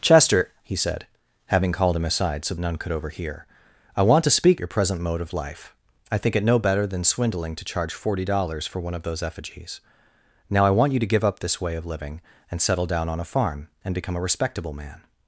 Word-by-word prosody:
"Chester," 160 - +7
he - - -6
said, - - -2 0.4
having 95 -1 +2
called 90 0 +2
him 85 0 -2
aside 80 -3 -1
so 95 - -2
none 85 -2 -3
could 85 +2 -6
overhear, 80 - -7 0.5
"I 100 - +3
want 120 +11 +7
to 150 - +4
speak 180 +4 +6
your - - -5
present 95 -4 0
mode 85 0 -3
of 85 - -8
life. - - -8 0.3
I 105 - +1
think 115 +2 -1
it 105 - +2
no 120 +2 +5
better 100 -1 +1
than 90 -2 -5
swindling 90 -7 +1
to - - -11
charge - - -4
forty 100 -3 -3
dollars 90 -6 -2
for 95 - -7
one 85 0 -6
of 85 - -7
those 85 0 -5
effigies. 80 0 -9 0.7
Now 100 0 +5
I - - +5
want 135 +8 +4
you 130 - +2
to 115 -2 -2
give 110 - +4
up 100 -3 +1
this 90 +2 -2
way 85 -2 -4
of 80 +1 -9
living 75 0 -9 0.3
and 85 0 -6
settle 90 -1 +2
down 85 -1 -2
on 80 +1 -4
a - - -5
farm 75 -1 -2 0.2
and 95 -2 -4
become 90 0 -5
a - - -3
respectable 85 -3 -2
man." 75 0 -13
90 Hz, 230 wpm, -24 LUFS, 85-100 Hz, 0.7 s, Chester